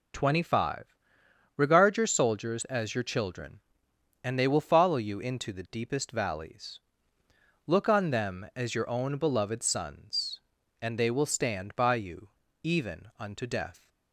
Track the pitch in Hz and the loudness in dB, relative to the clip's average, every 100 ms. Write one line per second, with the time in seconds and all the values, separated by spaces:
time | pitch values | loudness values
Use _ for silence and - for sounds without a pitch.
0 | _ - 139 160 170 107 80 64 - _ | _ -2 2 2 2 2 2 -4 -14 _
1 | _ _ _ _ _ - 143 165 202 202 | _ _ _ _ _ 0 6 8 8 4
2 | 220 - 123 107 117 113 - 127 107 127 | 0 2 2 2 -4 -6 -4 -4 -2 -4
3 | 120 127 98 85 78 92 _ _ _ _ | -2 -2 -2 -6 -14 -16 _ _ _ _
4 | _ _ 127 127 131 151 - 165 180 143 | _ _ -6 0 4 2 4 6 6 2
5 | 104 101 123 127 - 92 90 113 117 139 | -2 -6 -6 -6 -8 -10 -8 -8 -4 -6
6 | - 113 98 78 80 - - - _ _ | -4 -2 -2 -4 -8 -14 -16 -18 _ _
7 | _ _ _ _ _ _ - 180 214 208 | _ _ _ _ _ _ 0 2 4 2
8 | 180 120 101 92 101 - 120 117 113 120 | 2 0 -2 -6 -12 -8 -4 -2 -2 -2
9 | 135 143 160 120 104 113 - 98 78 78 | -4 -2 0 0 0 -2 -2 -2 -4 -12
10 | 80 - - - _ _ _ _ 117 117 | -6 -4 -4 -10 _ _ _ _ -4 0
11 | 117 123 147 - 131 98 101 - 123 120 | 2 2 0 0 -2 -2 -6 0 2 2
12 | 95 82 101 _ _ _ 156 170 107 82 | -2 -10 -16 _ _ _ 0 0 0 -10
13 | 101 - 104 101 123 117 87 - _ _ | -14 -12 -10 -8 -4 -4 -4 -10 _ _
14 | _ | _